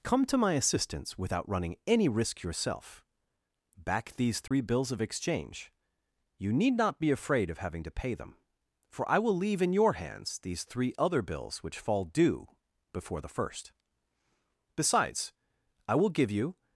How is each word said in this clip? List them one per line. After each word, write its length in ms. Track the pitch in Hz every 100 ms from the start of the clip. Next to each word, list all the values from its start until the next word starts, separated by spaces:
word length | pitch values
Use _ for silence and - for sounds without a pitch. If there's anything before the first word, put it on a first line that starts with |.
Come 220 | - 262
to 120 | 262 262
my 160 | 208
assistance 640 | 147 - - - 151 - -
without 300 | 92 90 -
running 280 | 95 87 -
any 240 | - 233 180
risk 320 | 110 113 -
yourself; 640 | 87 82 - - - - _ _ _ _ _ _ _ -
back 380 | 85 98 -
these 240 | - 120 107
three 220 | - 135
bills 300 | 113 120 127
of 100 | 120
exchange. 720 | 110 - - 135 67 - - _ _ _ _ _ _ _
You 120 | 98
need 240 | 123 247
not 240 | 240 214 135
be 120 | 156
afraid 400 | 131 - 135 90
of 80 | 82
having 240 | 90 82
to 160 | 80 -
pay 160 | 131
them, 200 | 110 64 - _ _ _ _ _
for 180 | - -
I 120 | 170
will 180 | 226 180
leave 240 | 208 190
in 120 | 180
your 200 | 190 220
hands 460 | 104 85 101 - -
these 240 | 92 87
three 320 | - 120 127 -
other 240 | 165 160
bills 400 | 92 73 55 -
which 160 | 82 -
fall 280 | - 104
due 420 | 85 151 165 71 - _ _ _ _
before 280 | 92 - 80
the 80 | 78
first. 440 | - - - - _ _ _ _ _ _ _ _ _ _
Besides, 580 | - 156 233 104 - - _ _ _ _ _
I 80 | -
will 160 | 123 208
give 220 | 160 117
you 240 | 104 139 - _